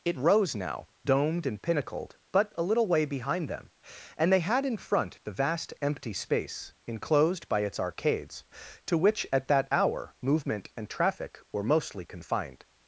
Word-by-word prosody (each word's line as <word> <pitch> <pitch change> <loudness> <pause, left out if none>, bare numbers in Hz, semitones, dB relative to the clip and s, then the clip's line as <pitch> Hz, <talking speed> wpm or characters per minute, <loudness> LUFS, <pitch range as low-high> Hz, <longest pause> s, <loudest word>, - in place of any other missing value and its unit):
It 170 -2 0
rose 175 - +4
now, 95 -3 -5 0.2
domed 150 +6 +2
and 105 -2 -3
pinnacled, 155 -7 -2
but 210 +2 +3
a 170 - +1
little 220 +5 +3
way 155 -4 +4
behind 140 +3 -2
them, - - -8 0.5
and 165 +4 +4
they 190 - +7
had 235 +11 +1
in 250 -5 -1
front 200 - -1
the 105 - -5
vast 160 - -1
empty 140 -6 -2
space, - - -3
enclosed 155 - +2
by 105 - +1
its 105 -2 -2
arcades, - - -2 0.4
to 170 - +2
which 205 +6 +3
at 135 0 +1
that 135 -2 +4
hour - - +1
movement 135 -7 0
and 110 -3 -7
traffic - - -1
were 100 - -2
mostly 115 - +1
confined. 65 -4 -5
150 Hz, 170 wpm, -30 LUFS, 125-175 Hz, 0.5 s, they